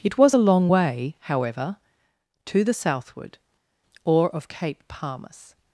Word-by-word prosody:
It 205 - -2
was 275 0 +8
a - - +7
long 185 -6 +5
way, 155 -7 +1
however, 135 - -4 0.7
to 200 +1 +1
the 245 - +2
southward, 145 - -6 0.7
or 165 +1 +3
of 155 -3 -10
Cape 160 -6 -8
Palmas. - - -12
175 Hz, 135 wpm, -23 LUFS, 140-200 Hz, 0.7 s, was